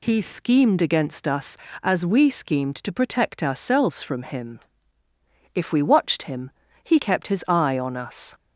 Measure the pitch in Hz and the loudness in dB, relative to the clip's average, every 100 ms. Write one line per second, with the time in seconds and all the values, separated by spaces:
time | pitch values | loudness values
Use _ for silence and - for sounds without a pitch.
0 | - 220 - - - 254 247 185 160 160 | 0 0 0 -4 2 4 6 4 2 2
1 | 151 - 151 139 - - - - 190 185 | 0 -2 -2 -2 -4 -6 -12 -6 -2 0
2 | 175 233 294 - - 143 139 139 - 180 | 2 4 4 2 -2 -2 -2 -4 -6 -2
3 | 254 - - - 147 131 - 262 226 - | -2 0 -2 -2 -4 -2 0 2 2 -2
4 | - 123 120 131 117 117 _ _ _ _ | -8 -8 -6 -8 -10 -14 _ _ _ _
5 | _ _ _ _ _ - - 151 147 294 | _ _ _ _ _ -8 -2 0 4 2
6 | - - - 127 131 _ _ _ - 320 | 2 -6 -4 -8 -10 _ _ _ 2 2
7 | - 190 - 202 - 175 147 131 127 127 | 4 -2 0 -4 2 2 2 0 -2 -6
8 | 120 - - - _ | -8 -6 -6 -8 _